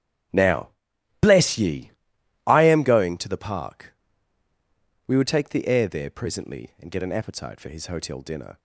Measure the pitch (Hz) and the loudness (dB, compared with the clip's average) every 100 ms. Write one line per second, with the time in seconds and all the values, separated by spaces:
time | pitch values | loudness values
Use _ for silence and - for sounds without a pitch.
0 | _ _ _ 92 95 71 - _ _ _ | _ _ _ 2 2 2 -6 _ _ _
1 | _ _ 208 190 - - 95 69 - _ | _ _ 6 6 4 0 -2 -2 -12 _
2 | _ _ _ _ - 139 160 156 131 117 | _ _ _ _ 4 6 6 4 4 2
3 | 90 87 98 95 104 98 57 _ - _ | 2 -4 -8 -8 -6 -8 -10 _ -20 _
4 | _ _ _ _ _ _ _ _ _ _ | _ _ _ _ _ _ _ _ _ _
5 | - 131 131 156 143 143 - 123 101 80 | -2 0 2 0 -2 -4 0 0 0 -4
6 | 71 - 87 98 - 67 58 _ 85 92 | -8 -8 -8 -8 -10 -14 -14 _ -10 -6
7 | 92 98 - - 64 - - 78 - 85 | -4 -6 -8 -12 -14 -14 -16 -14 -10 -10
8 | - 67 67 78 50 - | -8 -12 -10 -12 -12 -18